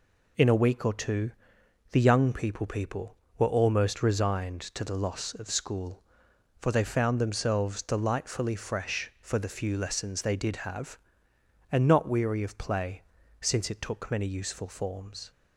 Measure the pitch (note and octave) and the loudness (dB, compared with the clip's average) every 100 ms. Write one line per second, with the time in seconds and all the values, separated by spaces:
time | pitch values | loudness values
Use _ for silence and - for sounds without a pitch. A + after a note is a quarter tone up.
0 | _ _ _ - B2 A2+ A#2+ B2+ A2+ G#2+ | _ _ _ 4 6 8 6 4 -2 -2
1 | - G#2 A2+ - _ _ _ _ _ B2+ | -2 -2 -2 -8 _ _ _ _ _ 4
2 | B2 B2 C3 B2 A2 G#2 G#2 G#2 F#2+ G2 | 6 6 4 0 -4 -4 -6 -4 -6 -8
3 | - - _ - A2+ A#2 A2+ G#2+ G2+ - | -10 -16 _ 0 2 4 4 4 2 2
4 | A#2 G2+ G2+ F#2+ F#2 F2+ - - G2+ G2 | 2 4 2 0 -4 -8 -10 -8 -6 -2
5 | G2 - - - A2 - - G2 F2+ F#2+ | -2 -4 -10 -10 -6 -6 -4 -6 -6 -12
6 | _ _ _ _ _ _ B2+ A2+ G#2 C3 | _ _ _ _ _ _ 0 0 0 2
7 | A#2 A#2+ A2+ G#2+ A#2 G#2+ G2+ G2 - G#2+ | 2 2 0 0 0 2 0 -4 -4 0
8 | A2 B2 - - A#2+ G#2+ - G#2 - - | 0 0 -4 -4 -2 -4 -4 -6 -4 -6
9 | - _ - A2+ G2 - G#2+ G2 F#2+ - | -8 _ -4 -2 -2 -4 -2 -2 -2 -4
10 | G2+ F#2+ A2 G2+ A2 G2 F#2+ F#2+ C#3 - | -6 -4 -4 -2 -2 -4 -8 -8 -10 -14
11 | _ _ _ _ _ _ _ C3+ C3 D#3 | _ _ _ _ _ _ _ 2 6 6
12 | - A#2+ A2+ G#2+ G2+ - - G2 F#2 F#2+ | 4 0 0 0 -4 -6 -4 -4 -4 -10
13 | _ _ _ _ - A#2 - G#2 - G#2+ | _ _ _ _ -2 -2 -2 -8 -8 -8
14 | - A2 G2 F#2+ G2 - F#2+ - F#2+ F#2+ | -4 -4 -2 -4 -8 -8 -12 -6 -6 -6
15 | G2+ F#2+ - _ _ | -12 -16 -18 _ _